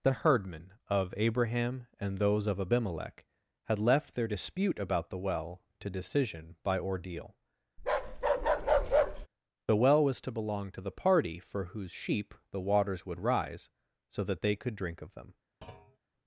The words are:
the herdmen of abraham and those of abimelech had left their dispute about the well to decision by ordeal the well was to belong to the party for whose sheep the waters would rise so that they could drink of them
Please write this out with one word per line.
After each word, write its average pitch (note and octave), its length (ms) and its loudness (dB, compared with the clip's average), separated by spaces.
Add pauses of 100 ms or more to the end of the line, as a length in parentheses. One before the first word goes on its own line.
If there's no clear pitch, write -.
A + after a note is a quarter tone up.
the C3+ 200 2
herdmen F#2 500 2 (140)
of F#2+ 280 2
abraham A#2+ 720 0 (140)
and G2 180 -2
those G#2 300 2
of F#2+ 120 0
abimelech F#2 640 -2 (400)
had A2 140 0
left A#2+ 380 2
their A#2+ 120 0
dispute F3+ 520 -2
about F2+ 320 -2
the G2 60 -6
well F2+ 460 -4 (160)
to G2+ 120 -8
decision F#2 720 -4
by F#2+ 160 0
ordeal F2 580 -6 (2250)
the A2 80 4
well C3+ 260 6
was C#3 200 0
to B2+ 100 -6
belong G#2 400 -4
to - 100 -10
the F#2 100 -4
party B2 460 2
for G2 280 -6
whose F#2 260 -8
sheep - 420 -4 (180)
the G2 100 -4
waters G2 440 2
would F2+ 140 -6
rise F#2+ 500 -2 (380)
so - 160 -6
that F#2 160 -2
they G#2+ 160 2
could A2 220 -6
drink F2 240 -6
of - 140 -14
them - 180 -16 (920)